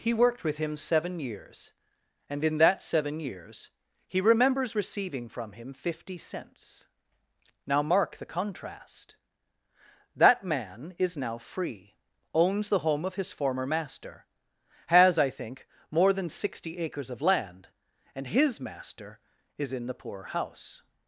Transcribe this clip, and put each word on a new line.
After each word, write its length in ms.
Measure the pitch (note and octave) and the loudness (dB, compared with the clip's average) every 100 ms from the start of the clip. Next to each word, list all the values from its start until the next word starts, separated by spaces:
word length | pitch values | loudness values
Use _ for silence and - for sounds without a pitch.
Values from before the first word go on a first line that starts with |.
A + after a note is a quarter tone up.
He 140 | A3+ | 0
worked 280 | A3+ A#3+ A#3+ | 4 4 4
with 140 | D#3+ D3 | -4 -2
him 200 | D#3 D3+ | -4 -2
seven 420 | - D#3+ E3+ F3+ | 2 2 0 -6
years; 540 | C3 G2+ D#2 - - _ _ _ _ _ _ | -6 -6 -10 -8 -10 _ _ _ _ _ _
and 160 | C#3+ | -2
in 140 | D#3 D3+ | 0 6
that 240 | E3 F#3+ | 4 4
seven 380 | - D#3+ C#3+ D#3 | 0 0 0 -4
years 500 | C#3+ F#2 F2 - - _ _ _ _ | -6 -8 -12 -14 -14 _ _ _ _
he 120 | F#3 | 2
remembers 560 | F#3+ A3+ C4 C4 B3 | 6 6 6 4 0
receiving 540 | G#3+ - - F#3+ C#3 A#2+ | 0 0 -2 -2 -6 -6
from 240 | - A2 | -8 -8
him 220 | A2 A#2+ | -8 -12
fifty 420 | C3+ F3 D#3+ - F3+ | -6 -4 -4 -8 -4
cents. 720 | - E3 - - - - - _ _ _ _ _ _ _ - | -4 -4 -10 -16 -14 -14 -16 _ _ _ _ _ _ _ 0
Now 160 | C#3+ | 0
mark 340 | D3+ F#3+ F#3 - | 4 2 2 -6
the 80 | |
contrast! 920 | C3 E3 G#3 E3 G2+ E2+ - - - - _ _ _ _ _ _ - _ _ B2 | -8 -6 -6 -8 -12 -12 -12 -12 -12 -20 _ _ _ _ _ _ -20 _ _ 4
That 260 | F3+ B3+ | 6 6
man 520 | F#3 C#3+ G2 G2+ D#3 F3+ | -2 -4 -4 -12 -14 -2
is 180 | F3+ D#3+ | -2 0
now 200 | B2 A#2 | -4 -6
free, 600 | - - E3+ G#2 G2 _ _ _ _ | -8 -6 -6 -6 -16 _ _ _ _
owns 360 | D#3+ F3+ G3+ G#3 | 2 2 2 0
the 160 | G3 | 0
home 200 | D#3 D3 | 2 0
of 120 | F3+ - | -2 -4
his 160 | - | -6
former 340 | - C#3 B2+ C3 | -2 -2 0 -2
master, 580 | D#3+ D3+ - F#2+ - _ _ _ _ _ _ - | -4 -4 -10 -12 -16 _ _ _ _ _ _ 4
has 320 | F3 F#3 E3+ | 8 8 6
I 120 | C#3 | 2
think 360 | - A2+ C3 - _ _ | 0 -10 -10 -18 _ _
more 220 | D#3 F#3+ | 4 4
than 160 | F#3+ F3 | 4 0
sixty 480 | - F#3+ - E3 E3 | 0 0 -2 -6 -6
acres 340 | E3 D3 B2 | -6 -4 -6
of 100 | A#2 | 0
land, 460 | D#3 F3 G2 F2+ - _ _ _ _ | 2 2 -2 -14 -20 _ _ _ _
and 140 | C3+ C3 | -10 -2
his 320 | F#3+ D4+ - | 2 2 0
master 580 | A#2+ F2 - - G#2 G#2+ _ _ _ - | -6 -8 -10 -10 -12 -16 _ _ _ -6
is 160 | C3+ | -4
in 140 | B2+ A#2+ | -2 -6
the 80 | |
poor 320 | B2 A#2+ G2 F#2+ | -8 -8 -10 -6
house. 520 | E3+ G#2 - - - _ _ | -6 -6 -8 -12 -12 _ _